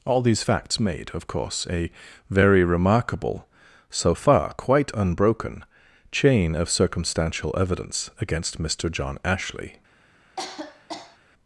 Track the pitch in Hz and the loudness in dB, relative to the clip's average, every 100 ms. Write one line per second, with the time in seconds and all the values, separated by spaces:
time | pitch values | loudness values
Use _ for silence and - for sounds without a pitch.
0 | - 127 123 107 - 101 - - 107 78 | 0 2 4 2 2 -2 -2 -2 -2 -4
1 | 55 85 - - 58 - - 87 85 - | -8 -10 -6 -6 -4 -6 -4 -4 -4 -8
2 | - - _ 98 98 98 87 87 92 113 | -20 -20 _ 4 6 6 6 4 4 4
3 | - - 57 - - _ _ _ _ - | 2 -4 -4 -6 -12 _ _ _ _ -2
4 | 90 85 - 120 - - - 143 139 107 | 0 2 4 4 2 -8 0 0 0 0
5 | 95 82 101 110 - 55 - _ _ _ | 0 2 2 2 -6 -10 -18 _ _ _
6 | _ - 139 123 82 78 82 - 92 87 | _ 2 4 4 2 0 -2 2 0 0
7 | 82 - 82 - 78 - 92 85 52 - | -4 -2 -2 -4 -4 -2 -2 -2 -6 -8
8 | - - 110 80 - - 80 - 87 80 | -10 -8 -4 -4 -4 -6 -6 -4 -4 -4
9 | 69 69 87 92 - - - - _ _ | -6 -6 -4 -4 -4 -10 -14 -18 _ _
10 | _ _ _ - 381 - 294 - _ - | _ _ _ -12 -12 -12 -16 -16 _ -16
11 | - _ _ _ | -16 _ _ _